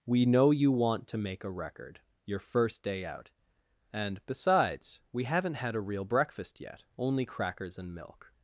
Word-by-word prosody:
"We 125 +1 +4
know 125 +3 +7
you 145 -1 +5
want 120 -3 +1
to - - -5
make 100 -2 -5
a 100 - -6
record, 90 -3 -10 0.2
your 100 -1 -4
first 115 +2 0
day 95 -2 -4
out. - - -11 0.6
And, 105 -2 -4
besides, 185 +8 +1
we 125 +1 -3
haven't 170 +4 0
had 125 -3 -4
a 110 - -1
real 100 -1 -5
breakfast 95 - -1
yet, - - -15
only 130 0 0
crackers 90 -3 -6
and 90 -2 -10
milk." 85 - -17
115 Hz, 180 wpm, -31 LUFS, 95-130 Hz, 0.6 s, know